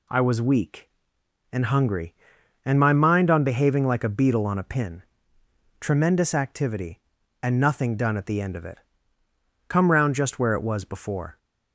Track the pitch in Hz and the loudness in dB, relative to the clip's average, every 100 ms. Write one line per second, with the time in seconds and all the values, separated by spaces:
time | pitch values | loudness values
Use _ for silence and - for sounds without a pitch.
0 | _ 127 127 117 120 135 - - _ _ | _ 0 2 2 2 0 -2 -12 _ _
1 | _ _ _ _ _ 127 117 139 131 95 | _ _ _ _ _ -4 0 0 0 -2
2 | 85 _ _ _ _ _ 127 139 143 147 | -6 _ _ _ _ _ 0 2 4 4
3 | 156 175 180 160 139 120 143 139 135 120 | 4 4 4 2 2 2 2 2 0 0
4 | 113 104 135 117 104 101 - 131 101 85 | -2 0 2 2 -2 -4 -6 -6 -6 -10
5 | _ _ _ _ _ _ _ _ - 147 | _ _ _ _ _ _ _ _ -2 0
6 | 160 180 170 151 135 - 139 107 85 87 | 2 2 0 -2 -4 -4 -4 -4 -8 -12
7 | _ _ _ _ 123 123 143 143 123 110 | _ _ _ _ -2 2 2 0 -4 -2
8 | 117 107 92 101 98 90 85 87 _ _ | -2 -4 -4 -4 -4 -8 -12 -18 _ _
9 | _ _ _ _ _ _ _ 180 180 160 | _ _ _ _ _ _ _ 2 4 4
10 | 147 135 139 - 120 104 113 107 92 95 | 2 0 -4 -2 0 0 -2 -4 -6 -12
11 | - 95 80 - _ _ _ | -8 -8 -10 -18 _ _ _